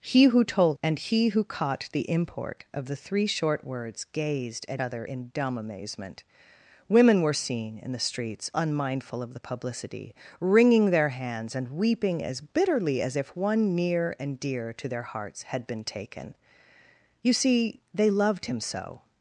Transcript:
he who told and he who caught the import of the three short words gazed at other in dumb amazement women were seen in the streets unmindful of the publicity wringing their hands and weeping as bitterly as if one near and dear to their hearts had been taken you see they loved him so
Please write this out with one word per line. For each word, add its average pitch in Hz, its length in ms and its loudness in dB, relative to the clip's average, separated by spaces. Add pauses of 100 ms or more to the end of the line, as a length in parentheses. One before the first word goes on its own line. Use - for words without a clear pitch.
he 254 240 6
who 240 180 6
told 170 400 4
and 156 160 0
he 226 300 0
who 208 160 2
caught - 480 -4
the - 180 -2
import - 600 -4
of 135 140 -8
the 139 100 -6
three 202 300 -2
short 156 360 -2
words 120 400 -8
gazed 143 640 -4
at 135 140 -6
other 123 240 -4
in 123 320 -8
dumb 131 240 -2
amazement 104 680 -10 (640)
women 220 340 8
were 151 120 2
seen 110 460 -6
in 127 100 -10
the 127 100 -6
streets - 540 -6
unmindful 139 680 -2
of 123 120 -8
the 127 80 -12
publicity 113 760 -8 (240)
wringing 214 520 6
their 151 180 4
hands 120 460 -6
and 131 180 -4
weeping 190 500 0
as 127 160 -6
bitterly 185 600 0
as 127 160 -2
if - 180 -4
one 208 400 0
near 175 440 0
and 143 200 -6
dear 123 340 -4
to - 140 -10
their 120 160 -4
hearts - 400 -8
had 123 240 -6
been 113 160 -6
taken - 520 -10 (840)
you 247 120 4
see 240 480 2 (120)
they 214 160 4
loved 202 360 2
him 117 160 -4
so 87 400 -8 (200)